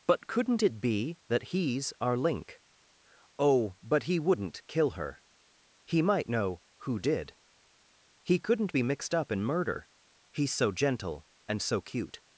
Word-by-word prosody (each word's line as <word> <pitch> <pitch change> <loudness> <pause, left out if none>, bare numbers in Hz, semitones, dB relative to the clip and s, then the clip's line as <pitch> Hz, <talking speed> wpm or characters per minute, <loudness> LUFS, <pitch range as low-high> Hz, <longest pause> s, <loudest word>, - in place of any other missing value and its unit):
But 175 - +4
couldn't 240 -1 +1
it 110 - +3
be 120 +8 -1
that 120 +1 0
he's 140 -7 0
our 125 0 +2
link?" 150 +3 -2 0.8
"Oh, 130 -9 +4
but 150 +7 +2
he 175 0 +1
wouldn't 155 - 0
kill - - +2
her!" - - -8 0.6
"He 165 -1 +3
might 195 0 +3
know 100 -7 -1 0.2
who - - -2
did." - - -1 0.9
"He 180 0 +4
couldn't 220 -3 +1
be 135 -5 +3
mixed 140 +6 -2
up 165 -7 +1
in 100 -2 0
murder! 165 +9 -1 0.4
He's 145 -3 0
so - - +3
gentle 115 -4 -1 0.2
and - - -2
so - - +1
cute. - - -7
140 Hz, 155 wpm, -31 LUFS, 115-175 Hz, 0.9 s, But